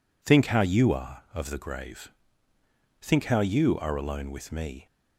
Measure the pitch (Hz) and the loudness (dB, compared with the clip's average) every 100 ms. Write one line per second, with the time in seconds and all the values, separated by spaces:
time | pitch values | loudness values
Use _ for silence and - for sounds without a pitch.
0 | _ _ - 147 - 117 95 98 123 67 | _ _ 6 6 6 2 2 4 2 0
1 | 64 69 _ 85 71 71 - 65 65 - | -6 -16 _ -10 -8 -8 -8 -10 -12 -16
2 | - _ _ _ _ _ _ _ _ _ | -20 _ _ _ _ _ _ _ _ _
3 | - 151 - 117 98 117 156 87 78 71 | 0 0 2 0 2 2 2 0 -4 -4
4 | 71 71 69 69 - 80 78 65 _ _ | -4 -6 -8 -12 -10 -8 -8 -12 _ _
5 | _ | _